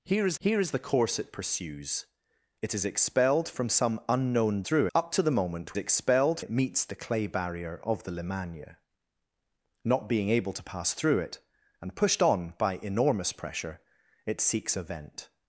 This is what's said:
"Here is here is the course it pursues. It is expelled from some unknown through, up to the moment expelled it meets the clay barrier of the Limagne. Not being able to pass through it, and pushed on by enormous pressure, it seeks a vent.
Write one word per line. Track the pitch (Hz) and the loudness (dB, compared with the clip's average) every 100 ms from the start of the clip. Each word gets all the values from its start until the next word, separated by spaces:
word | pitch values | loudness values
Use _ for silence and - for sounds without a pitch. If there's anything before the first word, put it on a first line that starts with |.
"Here | - 202 | 2 2
is | 196 160 | 2 2
here | 196 220 | 0 2
is | 175 | 0
the | 131 | -2
course | - 131 113 - | 2 2 4 0
it | - | -6
pursues. | - 95 - 85 73 71 - - _ _ _ _ _ | -8 -6 -6 -6 -8 -8 -8 -8 _ _ _ _ _
It | 107 | -4
is | 107 | -2
expelled | 95 - - - 127 151 165 | -2 0 2 4 4 4 0
from | - 120 | -4 0
some | - 120 110 - | 2 2 0 0
unknown | 127 127 120 110 104 | 2 2 2 2 0
through, | 92 156 98 | 2 2 4
up | 165 - | 2 0
to | - | 0
the | 156 | 2
moment | 120 90 85 87 - | 2 0 -4 -4 -6
expelled | - - - 127 143 165 | -2 0 4 4 4 0
it | - | -2
meets | 117 131 - | 0 0 -2
the | - | -6
clay | - - 113 104 | -8 -2 -2 0
barrier | 92 90 87 85 85 | -2 -2 -4 -6 -6
of | - 107 | -2 -2
the | - | -2
Limagne. | 87 87 95 90 80 71 85 _ _ _ _ _ _ _ _ _ _ | -6 -4 -4 -4 -8 -14 -18 _ _ _ _ _ _ _ _ _ _
Not | 113 131 107 | 0 0 2
being | 113 101 | 0 4
able | 117 98 | 2 0
to | - | -8
pass | - 92 90 | -8 -6 -6
through | - 160 113 | -2 2 2
it, | 82 - _ _ _ _ | 0 -10 _ _ _ _
and | 92 | -12
pushed | - 202 - | -2 0 4
on | 170 101 85 - | 4 2 -2 -2
by | 101 92 | -2 -2
enormous | 104 101 143 107 87 | -2 2 2 2 -2
pressure, | - 71 - 82 80 _ _ _ _ | -6 -8 -6 -8 -10 _ _ _ _
it | - 110 | -6 -2
seeks | - 110 - | 0 0 -2
a | 98 | -4
vent. | 85 82 73 - - _ | -4 -8 -8 -14 -16 _